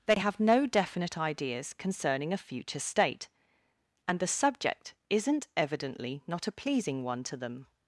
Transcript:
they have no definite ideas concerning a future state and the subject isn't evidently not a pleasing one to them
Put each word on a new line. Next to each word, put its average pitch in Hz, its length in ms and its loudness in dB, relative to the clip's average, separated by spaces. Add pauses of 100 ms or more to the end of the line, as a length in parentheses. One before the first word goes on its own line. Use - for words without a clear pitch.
they 214 140 4
have 196 220 0
no 233 280 6
definite 180 500 0
ideas 143 560 -2
concerning 151 600 -2
a 196 40 -2
future - 420 -8
state - 500 0 (760)
and 180 120 0
the 180 80 0
subject - 680 0 (140)
isn't 254 460 0
evidently 143 720 -4
not 170 200 -4
a 220 40 -2
pleasing 190 520 -2
one 123 220 -4
to 143 120 -8
them 123 300 -10 (200)